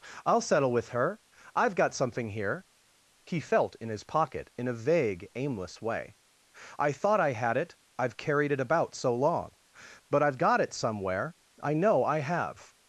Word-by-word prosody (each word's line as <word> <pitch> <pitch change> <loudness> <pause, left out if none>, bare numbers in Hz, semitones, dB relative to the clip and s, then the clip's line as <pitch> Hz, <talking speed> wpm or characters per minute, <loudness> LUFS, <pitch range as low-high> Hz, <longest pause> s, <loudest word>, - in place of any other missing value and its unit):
I'll 230 - +5
settle 150 - +3
with 120 -1 0
her! 125 - 0 0.3
I've - - +3
got - - +3
something 125 -4 -2
here" 105 -1 -4 0.6
he - - -3
felt - - +1
in 115 - -10
his 105 -2 -7
pocket 155 0 -1
in 120 +1 -4
a 120 -3 -4
vague, 115 - +1
aimless 120 -8 -5
way. - - -5 0.6
"I 145 0 +2
thought 205 +8 +3
I 140 - +3
had 120 +1 0
it, 170 - -3 0.2
I've 120 -3 -1
carried 145 -1 +1
it 135 - -1
about 160 +5 +1
so 125 -2 +1
long; 120 - +1 0.6
but 145 +1 +4
I've 145 -3 +2
got - - +5
it - - -2
somewhere, 100 - -3 0.3
I 145 +1 0
know 205 +8 +4
I 155 - +2
have!" 165 +3 -4
135 Hz, 175 wpm, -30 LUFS, 115-155 Hz, 0.6 s, I'll